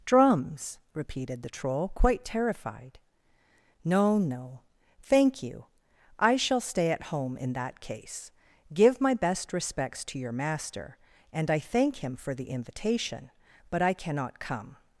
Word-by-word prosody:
"Drums!" 250 - +5
repeated 130 -5 -7
the - - -8
troll, 140 +7 -3
quite 245 +4 +2
terrified. 220 - -4 0.8
"No, 200 +5 +5
no! 130 -8 -3 0.4
Thank 270 -1 +5
you. - - -10 0.5
I 220 +4 +7
shall 260 -1 +3
stay 185 -9 +1
at - - -2
home 130 -4 -4
in 130 -1 -4
that 125 0 -6
case. - - -10 0.4
Give 240 - +7
my 270 -1 +5
best 185 -6 -1
respects 150 -6 -3
to 140 - -7
your 125 -2 -6
master, 150 +5 -5 0.4
and 160 +1 -2
I 155 -1 +4
thank 260 - +1
him 130 -2 -7
for 140 +2 -6
the 130 -1 -9
invitation, 210 - -3 0.4
but 175 0 -1
I 180 +1 +4
cannot 145 -9 -6
come. - - -8
160 Hz, 145 wpm, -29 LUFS, -, 0.8 s, I